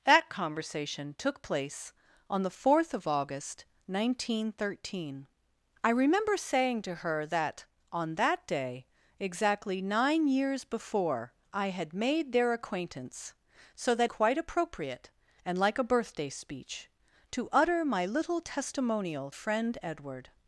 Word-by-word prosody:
that 320 +3 +9
conversation 150 -4 -5
took 275 +1 -2
place 140 0 -4 0.4
on 195 -1 +1
the 185 - 0
fourth 295 - +4
of 215 -8 -4
August, 140 -2 -2 0.2
nineteen 220 +2 0
thirteen. 175 -9 -6 0.6
I 225 - +6
remember 375 - +4
saying 255 -8 +2
to 180 -2 -5
her 155 -2 -2
that, 160 -2 -1 0.3
on 165 -2 -3
that 355 - +2
day, 130 -2 -4 0.3
exactly 200 +1 0
nine 255 +11 +3
years 270 -1 +2
before, 180 - -2 0.2
I 200 0 0
had 175 -4 -6
made 265 - +1
their 245 0 +5
acquaintance, 175 - -7 0.4
so 245 - +2
that 235 0 +3
quite 225 +6 +3
appropriate 320 - -3 0.3
and 180 0 -2
like 200 +4 +4
a 265 - +3
birthday 230 - 0
speech - - -10 0.4
to 245 -4 -4
utter 330 +5 +5
my 185 - +1
little 325 - 0
testimonial 215 - -2
friend 220 +8 -2
Edward. 140 -6 -9
205 Hz, 130 wpm, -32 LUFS, 160-260 Hz, 0.6 s, that